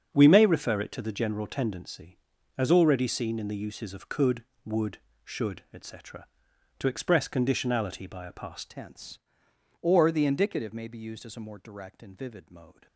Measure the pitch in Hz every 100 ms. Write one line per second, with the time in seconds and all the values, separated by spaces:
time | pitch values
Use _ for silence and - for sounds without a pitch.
0 | _ 139 143 196 214 160 - 104 104 -
1 | 110 101 110 107 104 - 117 90 87 -
2 | 87 _ _ _ _ - 127 175 160 127
3 | 127 - 113 113 104 104 107 - 101 92
4 | - - 131 120 _ _ - 110 107 -
5 | _ _ - - 110 92 _ 92 - 87
6 | - 87 - _ _ _ _ _ 135 -
7 | - 165 - 135 123 123 123 120 101 -
8 | 92 92 90 - 87 - - - 95 -
9 | - - _ _ _ _ _ _ 175 185
10 | 160 160 147 139 202 156 110 113 113 113
11 | 110 110 113 117 110 104 - 101 95 _
12 | 104 92 131 110 80 85 82 _ _